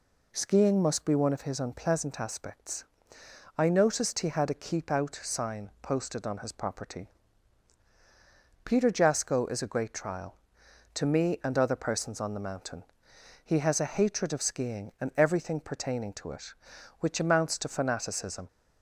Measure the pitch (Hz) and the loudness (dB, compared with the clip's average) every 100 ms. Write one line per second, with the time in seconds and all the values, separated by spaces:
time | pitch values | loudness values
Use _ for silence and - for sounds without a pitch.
0 | _ _ _ - - 196 202 196 170 - | _ _ _ -8 4 6 8 6 4 2
1 | - 147 143 139 147 135 127 - - 165 | 2 4 4 2 -4 -4 -6 -2 0 0
2 | 147 - 113 - - - - - - _ | -2 -6 -8 -6 -12 -14 -10 -10 -12 _
3 | _ - - - - - 160 180 220 - | _ -20 -20 -20 -12 0 2 4 4 2
4 | 240 - 170 151 147 139 - 165 - 143 | -2 -2 -2 0 0 -2 -2 -4 0 0
5 | 143 - - - 113 110 101 _ - 135 | 0 -6 -6 -4 -4 -6 -12 _ -4 -4
6 | - 117 107 101 110 - 101 - - - | -2 -6 -6 -6 -8 -6 -6 -6 -12 -12
7 | 95 _ _ _ _ _ _ _ _ _ | -14 _ _ _ _ _ _ _ _ _
8 | _ _ - _ _ _ - 240 240 180 | _ _ -20 _ _ _ 2 4 4 6
9 | 160 151 - 131 - 123 113 120 113 - | 4 4 0 0 0 -4 -4 -4 -4 -6
10 | 107 92 92 - _ _ - - _ - | -8 -8 -10 -16 _ _ -20 -20 _ -2
11 | 143 156 170 175 135 131 127 127 - 110 | 2 2 2 0 0 2 2 2 -2 -2
12 | - 107 107 104 101 95 - 85 - _ | -4 -6 -6 -4 -6 -8 -12 -14 -16 _
13 | _ - - - _ 160 156 147 151 - | _ -20 -20 -20 _ 0 2 0 -2 2
14 | 208 - 170 151 - - 123 110 104 _ | 2 2 -4 -2 -4 -2 -4 -4 -10 _
15 | 131 - 151 175 - 156 - 135 - 123 | -4 4 4 4 -2 -6 -4 -8 -4 -4
16 | 107 - 85 69 - - - - - _ | -4 -8 -10 -10 -12 -18 -20 -20 -20 _
17 | 165 - 165 165 160 - 143 - 131 113 | -4 0 4 4 2 -4 -4 -2 0 0
18 | - - 98 - 90 _ _ _ | -4 -6 -6 -10 -14 _ _ _